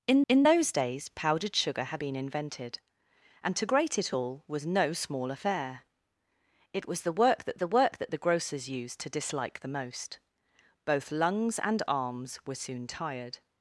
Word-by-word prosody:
In 270 +3 +8
in 270 +3 +8
those 320 0 +7
days 130 +3 -1
powdered 160 +7 0
sugar 125 -2 +2
had 155 +3 -6
been 145 -3 -4
invented, 135 -2 -6 0.6
and 180 +2 0
to 220 - +1
grate 275 +2 +3
it 200 - 0
all 130 +3 -3
was 150 0 -5
no 175 -3 +3
small 135 -6 -3
affair. 135 -4 -3 0.9
It 195 - -4
was 170 - -3
the 170 - 0
work 235 +6 +5
that - - -6
the 180 - -1
work 250 +5 +4
that - - -6
the 155 - -3
grocers 155 -5 0
used 125 -2 -7
to 155 -1 -6
dislike 150 -1 -4
the 130 - -10
most; 135 -3 -6 0.7
both 145 -2 0
lungs 200 +9 +1
and 215 0 +1
arms 125 -2 -3
were 135 -1 -6
soon 125 -2 -7
tired. 130 -6 -7
150 Hz, 175 wpm, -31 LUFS, 130-190 Hz, 0.9 s, In